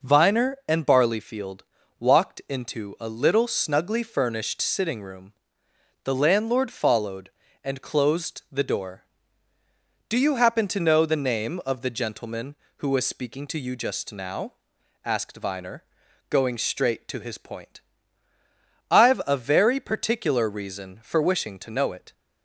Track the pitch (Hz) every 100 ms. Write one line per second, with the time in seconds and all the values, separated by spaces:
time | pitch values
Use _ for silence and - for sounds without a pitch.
0 | 127 143 175 220 262 269 - 160 147 131
1 | 117 113 - 107 98 98 _ _ _ _
2 | 120 147 190 - - 135 123 113 101 101
3 | 113 113 147 208 233 - - 147 175 226
4 | 233 - 123 113 107 - - - 180 117
5 | 98 95 95 _ _ _ _ _ _ _
6 | - 131 151 202 226 247 262 - 143 117
7 | 104 95 95 _ _ _ 139 131 - 147
8 | 143 165 - - _ 131 127 110 92 95
9 | _ _ _ _ _ _ _ _ _ _
10 | _ 233 285 254 233 233 208 202 165 156
11 | 160 156 135 113 110 175 - 127 127 117
12 | 113 - 113 113 131 143 _ _ 139 135
13 | - - 123 139 143 160 127 127 110 -
14 | - 101 92 101 220 _ _ _ _ _
15 | 117 107 - - 104 92 90 131 _ _
16 | _ _ _ 139 127 120 - - 131 117
17 | - 123 117 107 - 98 87 - _ _
18 | _ _ _ _ _ _ _ _ _ 180
19 | 247 226 160 139 120 151 214 269 - 185
20 | - - 156 127 113 104 98 95 95 101
21 | - 160 160 185 - 95 - 117 135 90
22 | - _ _ _